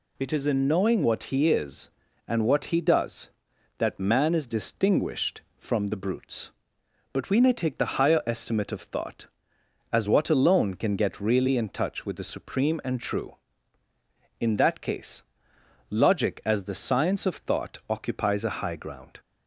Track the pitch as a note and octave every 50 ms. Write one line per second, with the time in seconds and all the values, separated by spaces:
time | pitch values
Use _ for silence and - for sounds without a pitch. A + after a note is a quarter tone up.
0 | _ _ _ _ C#3 C3 D#3 D3 C3+ D3 C#3 C3+ C3+ C#3 D3+ F3 G3+ A3+ A#3+ G#3+
1 | D3 A#2 A2+ A2 - - C#3 C3+ D3+ E3 C#3+ F2+ D2+ C#2 C2+ - - - _ _
2 | _ _ _ _ _ - A#2 A2+ G#2+ A2+ C#3 D3 - - E3+ E3+ D#3 F3 D#3 G#2
3 | C2+ G#1+ - - - - _ _ _ _ _ _ _ _ _ _ A2 A2 - -
4 | F#2+ G2 A2+ C3 D3 D#3+ E3+ E3 C#3 A#2 A2+ A2 - - - _ - G#3 G3 C3+
5 | F#2 D2 - - - - _ - _ _ _ _ - - B2 G#2+ G#2 G2+ G#2 G2
6 | G2 G2 E2+ - _ _ - - - - _ _ _ _ _ _ _ _ _ _
7 | _ _ _ C#3 - - G3 A3+ B3 C4 B3 - E3 D#3 - - B2 - - -
8 | C3+ D3 E3 D#3 - A#2 A#2 - - - A2+ G#2+ G2+ - G#2 F#2+ - _ - -
9 | - - - - - _ _ _ _ _ _ _ _ _ _ _ _ _ - A#2
10 | G#2+ G#2 A2 C#3+ D3+ - D#3+ C3+ C3 E3 F#3+ F3 A#2 G2 F#2 - - G#2 G2+ F#2+
11 | G#2 G2 - - G2+ G#2+ B2 B2+ C3 B2+ C3+ A#2+ A2+ G2+ - - G#2 D2+ _ -
12 | - G#2 F#2 F#2+ F#2+ - - G2 _ - - C3+ C3+ D3+ D#3+ D#3+ - C3 B2+ B2
13 | - - - F#2 B1+ G#1+ - _ _ _ _ _ _ _ _ _ _ _ _ _
14 | _ _ _ _ _ _ _ _ A#2+ A2+ G#2+ G2+ C3+ E3 - - - - F#2+ -
15 | - - - - _ _ _ _ _ _ _ _ _ _ _ _ _ _ G#2 A2
16 | C3 E3+ F#3+ D3+ A#2+ F#2+ - - _ G#2+ A2 G#2 F#2+ G2+ F#2+ - - - C3 B2+
17 | D3 F3+ G3 F#3+ - F#3+ E3 - _ - G2+ D2+ A#1+ - - - _ - A2 -
18 | - - - - - G#2 G2+ G2+ G#2+ G#2 - - - F2+ E2+ D#2+ - D#2+ C#2+ C2
19 | C2 - _ - _ _ _ _ _